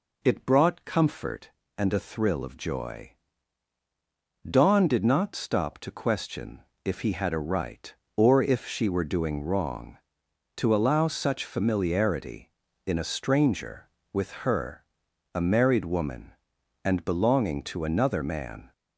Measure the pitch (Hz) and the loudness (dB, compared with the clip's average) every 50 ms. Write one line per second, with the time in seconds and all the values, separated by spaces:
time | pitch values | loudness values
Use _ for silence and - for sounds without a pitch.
0 | _ _ _ _ _ 135 104 - _ - 131 135 156 175 170 - _ - - 160 | _ _ _ _ _ 0 0 2 _ 2 4 4 4 4 0 -4 _ -2 2 2
1 | 160 143 - - - 64 55 - - - _ _ _ _ _ - 104 98 98 95 | 2 2 2 -4 -8 -8 -8 -8 -14 -20 _ _ _ _ _ -2 0 0 0 0
2 | - - - 110 110 101 85 69 64 65 67 - - 80 71 64 60 58 55 55 | -4 -6 -4 -2 0 0 0 -2 -4 -8 -10 -8 -6 -6 -4 -4 -6 -8 -10 -12
3 | 57 57 _ _ _ _ _ _ _ _ _ _ _ _ _ _ _ _ _ _ | -16 -18 _ _ _ _ _ _ _ _ _ _ _ _ _ _ _ _ _ _
4 | _ _ _ _ _ _ _ _ _ 87 - 131 143 185 208 202 190 151 127 104 | _ _ _ _ _ _ _ _ _ 2 4 6 6 6 6 4 4 4 2 2
5 | 95 117 131 160 208 - - - - - - 101 80 76 - - - 98 - - | 4 2 2 2 0 -4 -6 -12 -6 -2 -2 -2 -2 -2 -6 -10 -14 -14 -14 -4
6 | - 120 110 98 - - - - 58 53 55 - _ _ _ _ _ 95 92 - | -2 -2 -2 -2 -4 -10 -10 -10 -10 -10 -14 -16 _ _ _ _ _ -6 -4 -2
7 | - 110 90 85 95 90 82 80 73 80 92 92 71 57 - _ - - - _ | -2 -2 -2 0 -2 -2 -2 -2 -2 -2 -2 -2 -2 -4 -10 _ -20 -20 -20 _
8 | _ _ _ - 107 120 135 135 107 143 131 117 - - - - 120 101 87 87 | _ _ _ 4 6 6 6 6 4 2 0 0 -2 -10 -4 -2 -2 0 0 0
9 | 85 73 95 87 80 78 73 73 71 80 95 98 87 69 60 55 57 58 - - | -2 0 0 0 0 0 -2 -4 -2 -2 -2 0 -2 -2 -6 -8 -12 -14 -18 -20
10 | _ _ _ _ _ _ _ _ _ _ _ - - 113 110 104 107 127 147 156 | _ _ _ _ _ _ _ _ _ _ _ -2 2 2 4 4 4 2 2 2
11 | 160 160 - - - 147 131 - - - - 117 98 117 110 104 95 85 82 95 | 0 0 -2 -4 -4 -4 -4 -4 -8 -6 -4 -2 0 0 0 0 0 0 2 2
12 | 110 104 85 69 - 64 57 53 - _ _ _ _ _ _ _ _ 95 87 82 | 2 2 0 -2 -6 -8 -12 -12 -16 _ _ _ _ _ _ _ _ -2 -2 -2
13 | 78 - - - - - 135 143 151 135 95 - - 57 55 - - _ _ _ | -2 -4 -6 -6 -2 0 2 4 4 2 2 -2 -8 -14 -14 -18 -20 _ _ _
14 | _ _ - 98 95 - - - - 131 113 82 62 64 78 - _ _ _ _ | _ _ -4 -4 -4 -4 -8 -6 -2 -2 0 0 -2 -6 -12 -16 _ _ _ _
15 | _ _ _ _ _ _ _ 87 87 87 101 113 127 131 131 110 - 82 87 87 | _ _ _ _ _ _ _ -2 0 2 4 4 4 4 2 2 0 0 -2 -2
16 | 78 71 62 58 57 57 - _ _ _ _ _ _ _ _ _ _ 98 95 87 | -2 -4 -6 -10 -16 -20 -20 _ _ _ _ _ _ _ _ _ _ 0 0 0
17 | - - 87 87 104 117 131 139 113 90 71 73 - - - 92 78 78 82 95 | 0 -2 0 2 2 4 4 2 2 0 -2 -4 -6 -6 -6 -4 -2 0 0 0
18 | 127 139 104 85 69 76 82 76 65 58 55 52 57 - _ _ _ _ _ | 0 0 0 -2 -4 -4 -4 -6 -8 -10 -12 -16 -18 -20 _ _ _ _ _